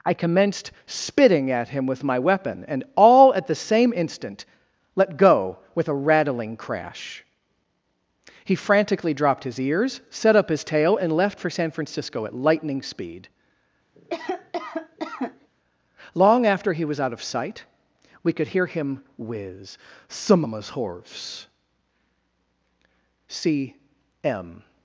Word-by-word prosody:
I 175 - +2
commenced 185 +4 0
spitting 170 - +3
at 120 -2 -3
him 135 -2 -4
with 130 +1 -4
my 130 -3 0
weapon, 190 +7 -1
and 260 - -5
all 255 +5 +10
at 190 -2 -3
the 155 - -1
same 230 - +2
instant 160 - -7 0.5
let 195 0 +1
go 95 - +5 0.2
with 165 -1 -1
a 150 - -2
rattling 140 -6 +1
crash. - - -10 1.2
He 190 - 0
frantically 200 -4 +1
dropped 140 -1 0
his 130 -1 -9
ears, 170 - -2
set 220 -1 +3
up 205 -4 +4
his 155 -3 -2
tail, 160 +7 +2
and 175 -4 -2
left 195 +5 0
for 180 - -4
San 165 0 -3
Francisco 150 -8 -7
at 105 - -11
lightning 155 0 -1
speed. 345 - -12 2.8
Long 215 +7 +5
after 200 -1 +1
he 165 0 -4
was 150 -1 -5
out 130 -3 -2
of 115 - -12
sight - - -7 0.6
we 165 -1 0
could 155 -3 -4
hear 185 -1 0
him 140 -6 -6
whiz." 100 -5 -12 0.3
Some 190 -6 +2
of 115 - -5
us 105 -1 -10
horse - - -10 1.8
C 140 -7 -3 0.5
M 85 -2 -6
160 Hz, 135 wpm, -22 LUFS, 135-195 Hz, 2.8 s, all